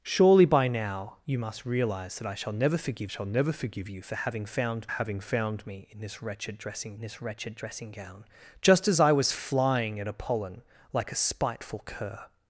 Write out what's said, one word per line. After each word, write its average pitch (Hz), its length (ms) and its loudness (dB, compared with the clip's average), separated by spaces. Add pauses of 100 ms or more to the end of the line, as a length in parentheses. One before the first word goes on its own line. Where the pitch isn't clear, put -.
Surely 190 420 8
by 139 220 4
now 104 580 -4
you 139 120 0
must 110 280 -6
realize 110 540 -2
that 110 80 -6
I 101 80 -4
shall 107 180 -6
never 139 240 2
forgive 110 340 -6
shall 98 200 -8
never 135 260 2
forgive 104 360 -6
you 95 140 -10
for - 160 -10
having 113 280 -4
found 117 460 -4
having 110 300 -4
found 107 480 -4
me 98 240 -14
in 107 80 -16
this 107 240 -10
wretched 107 340 -8
dressing 104 420 -10
this 113 220 -10
wretched 110 320 -8
dressing 110 360 -10
gown, 98 340 -14 (380)
just 185 240 8
as 175 140 4
I 151 120 8
was 139 200 4
flying 127 680 0
at 101 100 -4
Apollon 104 540 -4 (300)
like 117 180 -2
a - 60 -8
spiteful - 680 -4
cur. 101 400 -10 (240)